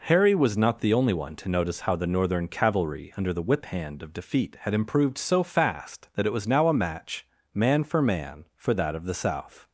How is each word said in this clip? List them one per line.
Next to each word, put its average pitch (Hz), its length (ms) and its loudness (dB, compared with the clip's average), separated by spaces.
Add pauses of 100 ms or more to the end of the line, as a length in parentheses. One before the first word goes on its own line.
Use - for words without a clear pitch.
Harry 196 280 4
was 131 240 2
not 110 220 4
the 107 140 4
only 123 200 4
one 78 240 -4
to - 140 -8
notice 87 320 0
how 95 120 0
the 87 120 -2
Northern 90 420 0
cavalry 82 720 0
under 92 160 -2
the 85 80 -2
whip 127 240 0
hand 76 360 -8
of 78 120 -14
defeat 117 480 -4
had 101 120 -2
improved 131 440 0
so 180 260 0
fast - 680 -4
that 104 120 0
it 104 60 0
was 107 160 -4
now 147 200 4
a 160 60 2
match, 87 520 -4 (280)
man 131 300 2
for 160 160 0
man, 78 460 -2 (100)
for - 160 -2
that 80 240 -2
of 80 80 -8
the 90 100 -4
South. - 600 -6